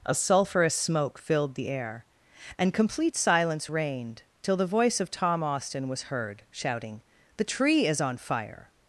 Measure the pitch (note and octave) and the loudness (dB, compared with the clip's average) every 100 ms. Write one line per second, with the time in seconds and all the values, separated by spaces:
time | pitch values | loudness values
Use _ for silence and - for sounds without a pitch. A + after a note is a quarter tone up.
0 | - E3+ - F#3+ G3 F#3 E3 - - D#3+ | 0 -2 4 4 4 2 2 2 0 0
1 | C#3+ - - D#3 C#3+ C3 B2+ C3+ A#2 A2+ | 0 -6 0 2 2 -4 -6 -4 -6 -10
2 | - _ _ - - - F#3 G3 A3 - | -16 _ _ -20 -18 0 2 4 2 2
3 | E4 - - E3+ E3+ D#3 - D#3+ D3+ C3 | 0 2 4 4 4 -2 -4 -2 -2 -4
4 | A#2 A2+ _ _ - F#3+ F#3 G#3+ A#3+ A#3 | -8 -12 _ _ 0 0 2 2 2 2
5 | F3+ - F3 E3+ D3+ C#3 - C#3 C3 C3 | -4 0 0 2 0 -2 -4 -6 -4 -6
6 | - C3 A2 G2+ - - C#3+ A#2 A2+ G#2+ | -4 -4 -4 -8 -16 -6 -4 -4 -6 -14
7 | _ _ _ - G#3+ - C#4 D#4+ D3 D3 | _ _ _ -6 -4 0 2 4 2 2
8 | C#3 B2 - B2 G#2+ - - _ | -2 -4 -4 -4 -4 -14 -20 _